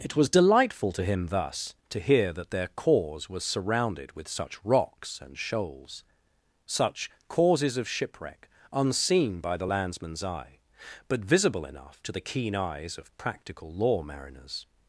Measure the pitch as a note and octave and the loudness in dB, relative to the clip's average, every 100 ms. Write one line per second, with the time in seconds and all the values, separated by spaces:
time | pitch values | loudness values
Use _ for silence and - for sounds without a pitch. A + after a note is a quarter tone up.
0 | - D3+ C#3+ F3+ F#3 A3 B3+ - G2+ F2+ | 0 4 6 8 8 8 4 0 -2 0
1 | F#2 F#2+ E2+ F#2+ C#2+ - - - _ G#2+ | 0 0 0 -2 -2 -8 -10 -14 _ -6
2 | F2 C#3 F#2+ D#2+ E2+ F#2 F2+ - - C3+ | 4 4 4 -2 -6 -4 -4 -2 2 2
3 | D#2 D#2 - F#2 - - F#2+ A#2 A#2 D#2 | 2 -10 -10 -8 -4 -4 0 0 0 -6
4 | C2+ - D#2 - D#2 - G2 B2+ E2 _ | -12 -14 -10 -8 -8 -8 2 2 2 _
5 | - - C2+ C#2 - A2+ F2+ C2+ C2+ - | -14 -14 -14 -10 -6 -4 -4 -10 -16 -18
6 | _ _ _ _ _ _ - - C3+ - | _ _ _ _ _ _ -8 0 0 0
7 | - _ _ - F3 D#3+ C#3+ B2 A2+ - | -12 _ _ 4 4 4 2 -2 -4 -4
8 | C3 - D2+ - - _ _ C#3 C3+ - | -6 -6 -14 -14 -20 _ _ 0 2 2
9 | - F#3 C3 F2 E2 F2+ F#2 G2 F#2 F2 | 2 2 2 -2 -2 -2 0 0 0 -4
10 | E2 D#2+ F#2+ E2+ B1+ _ _ _ - - | -8 -6 -6 -6 -10 _ _ _ -20 -20
11 | _ B2+ G2 F#3 G3 G2+ C#2+ C#2 C2+ - | _ -4 2 4 4 0 -8 -12 -18 -14
12 | - F#2 - C3 A2+ G2+ F#2 D2 E2+ - | -8 -8 -6 -4 -2 -2 -2 -4 -10 -12
13 | - - B2 - - - D#2+ E2+ A#2+ G2+ | -16 -8 -6 -6 -14 -14 -12 0 2 2
14 | D2 C#2+ C#2 C2 C2+ - - _ | -2 -12 -14 -18 -14 -14 -14 _